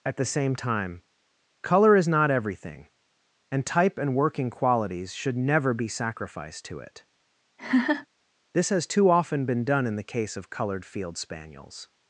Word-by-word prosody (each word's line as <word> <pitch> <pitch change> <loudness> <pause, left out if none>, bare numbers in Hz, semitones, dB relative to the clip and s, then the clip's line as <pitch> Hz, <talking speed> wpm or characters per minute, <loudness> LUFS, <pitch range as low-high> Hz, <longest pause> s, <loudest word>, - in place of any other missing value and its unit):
At 135 - -4
the 135 - -1
same 135 +1 -1
time 105 -8 -4 0.6
colour 205 +4 +7
is 185 -4 +4
not 155 -3 +4
everything, 110 -8 -4 0.6
and 135 0 -1
type 175 +8 +2
and 140 -2 -1
working 140 -2 0
qualities 105 -8 -1
should 135 -3 -4
never 135 0 +2
be 115 0 -4
sacrificed 115 - -7
to - - -11
it. - - -19 1.5
This 175 -1 +2
has 180 -7 0
too 200 -3 +5
often 155 -5 +2
been 120 -2 -1
done 140 -1 +1
in 110 -3 -3
the 105 - -7
case 110 -4 -5
of 95 - -12
coloured 100 -5 -5
Field 90 -5 -9
Spaniels. 75 -4 -12
130 Hz, 160 wpm, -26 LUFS, 105-150 Hz, 1.5 s, colour